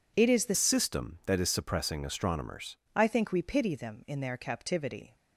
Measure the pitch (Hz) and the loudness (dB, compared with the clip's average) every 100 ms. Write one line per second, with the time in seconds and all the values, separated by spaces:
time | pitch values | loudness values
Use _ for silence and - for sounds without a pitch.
0 | _ - 233 247 - 190 - 254 - 69 | _ 4 6 4 2 2 2 2 2 -2
1 | 60 87 - 95 90 - - 87 - 78 | -4 -8 0 2 2 0 -2 -2 -2 -4
2 | 71 - 98 80 58 - - - _ - | -4 -2 0 -2 -4 -10 -14 -16 _ 2
3 | 220 247 214 180 - 277 226 147 117 110 | 4 2 2 0 2 0 0 -4 -8 -10
4 | - 143 131 123 - 120 - 180 139 110 | -8 -6 -4 -6 -6 -6 -2 -2 -2 -8
5 | - _ _ | -14 _ _